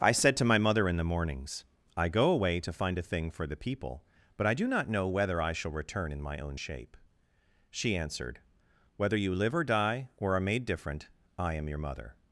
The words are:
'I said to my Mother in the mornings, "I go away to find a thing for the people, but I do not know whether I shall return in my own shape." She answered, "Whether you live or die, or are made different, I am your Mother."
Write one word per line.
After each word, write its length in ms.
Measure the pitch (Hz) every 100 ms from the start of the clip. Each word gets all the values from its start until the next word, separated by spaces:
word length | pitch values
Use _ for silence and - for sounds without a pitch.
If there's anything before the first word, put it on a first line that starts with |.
'I 100 | 104
said 240 | 117 143 131
to 80 |
my 120 | 117 107
Mother 320 | 107 110 95
in 80 | 87
the 60 |
mornings, 600 | 82 85 82 67 69 - - _ _
"I 140 | - 85
go 220 | 101 147
away 280 | 160 92 87
to 120 | 90
find 240 | 87 92 87
a 60 |
thing 260 | 85 87 80
for 160 | -
the 100 | 78
people, 480 | 76 123 135 64 64 _ _ _
but 120 | - 104
I 80 |
do 120 | 127 240
not 220 | 247 123
know 180 | 107 95
whether 320 | 95 98 85
I 140 | 80
shall 180 | 82 82
return 400 | 76 76 104 82
in 120 | 71
my 160 | 71 73
own 180 | 73
shape." 420 | 69 - 69 57 - - _ _ _ _ _ _
She 260 | - 123 92
answered, 420 | 78 - 62 - _ _ _ _ _ -
"Whether 200 | 101 107
you 160 | 98
live 220 | 92 107 165
or 80 |
die, 460 | 139 110 104 123 131 _
or 180 | 98 95
are 40 |
made 260 | 95 117 120
different, 440 | 85 82 73 - _ _ -
I 200 | 87 78
am 120 | 76
your 120 | 73
Mother." 360 | 73 65 55 - _